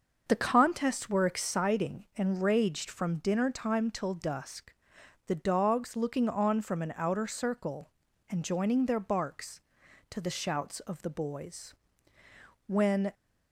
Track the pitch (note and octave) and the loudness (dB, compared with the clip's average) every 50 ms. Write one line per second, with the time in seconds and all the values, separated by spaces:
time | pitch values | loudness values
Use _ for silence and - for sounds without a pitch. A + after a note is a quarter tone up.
0 | _ _ _ _ _ - A#3 - - - - A#3+ C4+ E4 F4 - C#4+ C4+ B3+ - | _ _ _ _ _ 0 2 2 2 6 6 6 6 6 4 0 0 0 0 -2
1 | - - G#3 F#3+ F#3 F3+ F3+ - - - - F#3 F3+ G3 G#3+ G#3+ F3+ C#3 D3 F3 | -6 -2 2 2 2 2 0 -2 -6 -2 -2 0 2 2 2 2 0 -4 -4 -10
2 | - _ _ - G3 F#3+ F#3+ F#3 F#3 G3+ G#3+ A#3 A3+ F#3+ D3+ - - - - - | -14 _ _ 0 0 0 2 2 2 4 4 4 2 2 0 -4 -10 -10 -6 -4
3 | F3+ F3 E3+ D#3 - G3 G3+ A3+ B3 C4+ B3+ - - A3 A3 A3+ A3+ A#3 - - | -2 -2 -2 0 0 0 2 2 0 0 -2 -4 -2 -2 0 0 0 -2 -2 -4
4 | G#3 F#3+ F#3+ E3+ - D#3+ C#3+ C3+ C3 - - - _ - _ _ _ _ _ - | -4 -4 -4 -2 -4 -4 -4 -4 -8 -12 -16 -16 _ -20 _ _ _ _ _ -20
5 | - - _ _ _ - F#3 D#3 _ G3 F3+ F3+ G3 G#3+ A3+ B3 A#3+ - - A#3 | -20 -20 _ _ _ -4 -4 0 _ 2 4 4 4 4 4 2 0 -4 -4 -2
6 | A3+ A#3 - C4 A#3+ A3 - G3 G#3 G#3+ G#3+ A3 G#3+ - F#3+ E3 E3 D#3+ - - | -2 0 2 2 2 2 2 2 2 2 2 0 0 -2 -2 -2 -2 -4 -4 -2
7 | E3 E3 F#3+ G#3 A3 G#3+ - - - A#3+ A#3+ - - E3 C#3 D3+ E3 _ _ _ | -2 0 0 -2 -2 -6 -4 -4 -2 -2 -4 -4 -6 -8 -8 -8 -14 _ _ _
8 | _ _ _ _ _ _ G3+ F3 D#3+ - F3+ F3 G3 G#3 A#3+ C4 C4 A#3+ A#3+ A3 | _ _ _ _ _ _ -4 -4 -2 0 0 0 2 2 2 2 2 2 0 -2
9 | F#3+ - G#3 F#3 D#3+ C#3 - - - - - - _ _ _ _ _ - - - | 0 0 0 0 0 -2 -6 -12 -16 -16 -16 -20 _ _ _ _ _ -20 -20 -20
10 | _ _ - G3+ E3+ F3+ - - - F#3 D#3 D3 C#3+ - - - - - E3+ - | _ _ -10 -6 -4 -4 -4 -4 -4 -2 -2 -2 -4 -6 -12 -12 -8 -8 -8 -6
11 | - F3 D3+ - D#3 C#3+ C#3+ C#3 D#3 E3+ - - - - - _ _ _ _ _ | -6 -6 -4 -4 -6 -4 -6 -8 -12 -12 -14 -16 -18 -18 -20 _ _ _ _ _
12 | _ _ _ - - - - - - - _ _ _ - F#3+ G#3 G#3 G3+ G3 G3 | _ _ _ -20 -20 -20 -20 -20 -20 -20 _ _ _ 0 2 4 4 4 4 2
13 | G3 G3+ - _ _ _ _ _ _ _ | 0 -2 -4 _ _ _ _ _ _ _